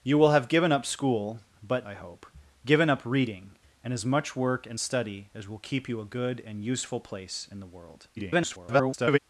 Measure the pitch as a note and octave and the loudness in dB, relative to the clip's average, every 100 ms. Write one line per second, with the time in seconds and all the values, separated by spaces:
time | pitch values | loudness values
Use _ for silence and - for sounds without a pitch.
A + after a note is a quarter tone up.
0 | B2 D3 D3+ D3 A#2+ D#3+ E3+ C#3+ - - | 4 6 8 6 4 4 4 2 0 -2
1 | C#3 A#2 G#2 A2+ _ _ G#2 B2+ A2 G2 | 0 0 -2 -8 _ _ -4 -4 -4 -14
2 | F2 F2 - - - _ A#2 D3+ E3 C3 | -14 -18 -20 -20 -20 _ 4 4 6 2
3 | A#2 C3+ A#2+ F#2+ G2 - _ _ A#2 B2 | 0 0 0 -4 -16 -20 _ _ -8 -4
4 | A2+ C#3 D3+ C3 B2+ B2+ A2 A2+ - B2+ | 0 0 -2 -2 -2 -2 -6 -8 -4 -2
5 | G#2+ G2 G2+ A2+ G2 G#2+ - C3+ B2+ A2+ | -4 -8 -14 -16 -12 -14 -6 -6 -4 -8
6 | G#2 B2 B2 A#2+ A2 G#2 G#2+ B2+ - A#2+ | -6 -4 -4 -6 -10 -8 -4 -4 -4 -8
7 | - G2+ F#2+ - - G2+ F#2 F2 E2+ - | -8 -12 -10 -12 -12 -14 -14 -18 -20 -20
8 | - - G2 E3+ E3 F#2+ F2+ B2 C3 C3+ | -18 -10 -2 -2 -2 -8 0 2 2 0
9 | B2 C#3+ | 2 2